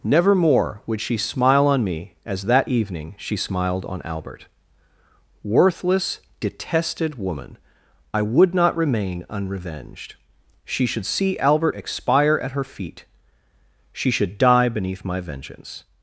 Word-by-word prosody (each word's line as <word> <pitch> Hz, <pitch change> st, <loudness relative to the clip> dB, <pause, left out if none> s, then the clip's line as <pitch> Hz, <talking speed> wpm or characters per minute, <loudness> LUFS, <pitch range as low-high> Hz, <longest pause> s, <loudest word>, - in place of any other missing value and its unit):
Never 175 Hz, +6 st, +5 dB
more 160 Hz, -, +2 dB
would 110 Hz, -2 st, -3 dB
she 115 Hz, +1 st, -2 dB
smile 130 Hz, +6 st, +3 dB
on 140 Hz, -4 st, +3 dB
me 90 Hz, 0 st, -6 dB
as 100 Hz, -2 st, -5 dB
that 125 Hz, +6 st, +4 dB
evening 100 Hz, -, -3 dB
she 105 Hz, -, -4 dB
smiled 90 Hz, -1 st, -2 dB
on 95 Hz, -2 st, -7 dB
Albert. 80 Hz, -1 st, -9 dB, 1.0 s
Worthless, 180 Hz, -, +2 dB, 0.2 s
detested 160 Hz, -1 st, -2 dB
woman! 95 Hz, -, -7 dB, 0.6 s
I 110 Hz, -, +1 dB
would 160 Hz, -, +4 dB
not 175 Hz, -1 st, +3 dB
remain 105 Hz, -, -1 dB
unrevenged 95 Hz, -7 st, -8 dB, 0.6 s
she 130 Hz, -, +1 dB
should 115 Hz, -4 st, -3 dB
see 190 Hz, -, 0 dB
Albert 155 Hz, +3 st, +3 dB
expire 150 Hz, +2 st, +2 dB
at 135 Hz, -, -5 dB
her 140 Hz, +1 st, -2 dB
feet -, -, -12 dB, 0.9 s
she 130 Hz, -, -1 dB
should 105 Hz, -4 st, -1 dB
die 125 Hz, 0 st, +6 dB
beneath 95 Hz, -4 st, -5 dB
my 95 Hz, -1 st, -3 dB
vengeance. 75 Hz, -7 st, -11 dB
110 Hz, 135 wpm, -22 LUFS, 95-145 Hz, 1.0 s, die